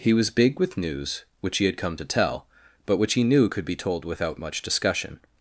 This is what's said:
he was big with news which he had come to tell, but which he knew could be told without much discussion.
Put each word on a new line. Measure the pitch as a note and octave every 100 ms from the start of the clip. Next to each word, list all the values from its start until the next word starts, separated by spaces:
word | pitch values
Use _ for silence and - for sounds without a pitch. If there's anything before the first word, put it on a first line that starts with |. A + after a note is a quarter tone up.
he | A2+
was | A2+ A2
big | - B2 D3
with | F#3 -
news | E2+ C#2 C#2 - - _
which | F#2+ -
he |
had | G2 -
come | F#2
to | D#2+
tell, | D2 A#2+ E2+ B1 _ _ _ _
but | -
which | F#2+ G#2+
he | B2
knew | A#2+ C#3+ G#2+
could | -
be | F2
told | F2 - D#2
without | D#2+ E2 E2 D2+
much | D#2 -
discussion. | - - G2+ - - D2 _ _